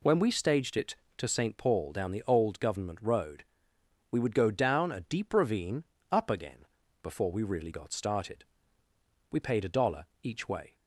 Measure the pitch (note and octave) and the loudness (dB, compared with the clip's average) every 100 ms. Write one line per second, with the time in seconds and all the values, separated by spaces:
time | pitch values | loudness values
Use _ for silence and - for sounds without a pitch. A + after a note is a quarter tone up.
0 | D3 E3+ A3+ - E3 D3 B2 A2 - - | 4 4 4 2 2 2 0 -4 -6 -12
1 | _ - B2+ - A2+ - C3 G#2 D2 E2+ | _ -8 -4 0 -2 0 2 2 0 -4
2 | F#2 G2+ - B2 A2 F#2+ A#2 G2 F#2 E2 | -4 -4 4 4 4 0 -2 -2 -6 -4
3 | A2 A#2 D#2 D2 - _ _ _ _ _ | 0 0 -2 -12 -20 _ _ _ _ _
4 | _ A#2+ A#2+ A2 A2+ G2+ C3 C#3+ F3 G2+ | _ 0 2 4 2 4 2 2 0 -4
5 | F2 E3 G#3+ A3 C3+ G#2+ F2 B2+ - _ | -4 -4 2 2 2 0 -2 -6 -8 _
6 | _ G3+ - G2 D2+ B1 - _ _ _ | _ 0 0 -4 -6 -16 -20 _ _ _
7 | - - F#2+ F#2+ G#2+ F2 E2 - D#2 - | -12 -2 -2 -2 -2 -4 -4 -10 -10 -6
8 | G#2 G#2 - - - _ _ _ _ _ | -2 -2 -4 -12 -18 _ _ _ _ _
9 | _ _ _ D3+ - A2 F#2+ C3 A#2 D2+ | _ _ _ -6 0 -2 0 2 2 0
10 | - _ B2+ G#2+ - F2+ D2 _ | -12 _ -8 -8 -6 -6 -8 _